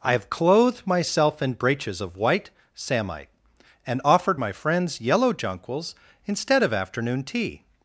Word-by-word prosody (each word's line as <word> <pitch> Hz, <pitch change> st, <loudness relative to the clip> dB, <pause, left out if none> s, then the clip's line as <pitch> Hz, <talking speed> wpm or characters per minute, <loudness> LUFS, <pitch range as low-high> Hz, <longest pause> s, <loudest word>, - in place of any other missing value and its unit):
I 125 Hz, -, +2 dB
have 120 Hz, -5 st, -2 dB
clothed 220 Hz, +8 st, +4 dB
myself 160 Hz, -4 st, +1 dB
in 130 Hz, -2 st, -1 dB
breeches 125 Hz, -5 st, -1 dB
of 95 Hz, -3 st, -8 dB
white -, -, +1 dB, 0.2 s
samite, -, -, -4 dB, 0.6 s
and 125 Hz, 0 st, -3 dB
offered 180 Hz, +6 st, +4 dB
my 105 Hz, -, -4 dB
friends 155 Hz, -, -2 dB
yellow 240 Hz, -, +3 dB
jonquils 125 Hz, -, -7 dB, 0.3 s
instead 220 Hz, +7 st, +2 dB
of -, -, +2 dB
afternoon 120 Hz, +6 st, -3 dB
tea. 230 Hz, -, -5 dB
145 Hz, 145 wpm, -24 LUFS, 120-180 Hz, 0.6 s, clothed